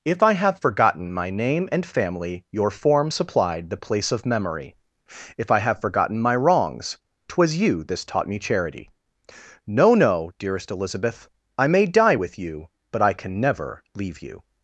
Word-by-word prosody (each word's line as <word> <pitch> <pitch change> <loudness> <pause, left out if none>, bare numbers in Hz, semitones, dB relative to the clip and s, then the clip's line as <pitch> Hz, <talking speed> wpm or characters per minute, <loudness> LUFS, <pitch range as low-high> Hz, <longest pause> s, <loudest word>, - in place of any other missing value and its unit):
If 175 +5 +1
I 220 0 +8
have 195 -1 +1
forgotten 90 -3 +2
my 90 0 -4
name 130 - -1
and 180 - -1
family, 90 - -4
your 105 +1 0
form 145 +9 +2
supplied 90 - -1
the - - -6
place 105 -1 -2
of 125 - -3
memory. 110 -6 -3 0.6
If - - -4
I - - +6
have - - -1
forgotten 110 +2 0
my 120 +1 +3
wrongs, 165 +9 +1 0.3
'twas 170 -3 +2
you 175 - +1
this - - -6
taught - - -3
me 100 +1 -5
charity. 100 - -3 0.8
No 200 - +6
no 85 - +3
dearest 95 0 -6
Elizabeth, 100 +3 -5 0.3
I 135 +2 +4
may 190 +6 +5
die 225 +3 +6
with 90 - -3
you, 80 -2 -10 0.2
but - - -4
I - - +5
can 95 +3 -8
never - - -2
leave 95 -4 -9
you!" - - -15
105 Hz, 170 wpm, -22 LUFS, -, 0.8 s, I